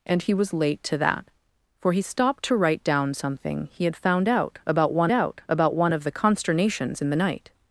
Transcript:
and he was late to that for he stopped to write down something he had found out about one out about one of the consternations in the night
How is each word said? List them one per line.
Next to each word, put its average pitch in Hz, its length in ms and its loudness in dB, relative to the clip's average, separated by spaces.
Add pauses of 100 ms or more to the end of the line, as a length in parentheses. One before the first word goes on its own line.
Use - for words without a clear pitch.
and 175 180 0
he 208 100 0
was 196 200 0
late 151 300 -2
to - 140 -4
that - 280 0 (540)
for 180 140 0
he 190 80 0
stopped 254 440 0
to 254 100 2
write 170 280 2
down 143 300 0
something 147 580 -6
he - 140 -4
had 170 100 -2
found 185 320 0
out 233 380 -2
about 160 280 2
one 170 180 2
out 233 380 -2
about 160 280 2
one 170 180 2
of 151 120 -2
the 147 80 -4
consternations 190 880 0
in 143 80 0
the 147 60 0
night 180 360 -2 (200)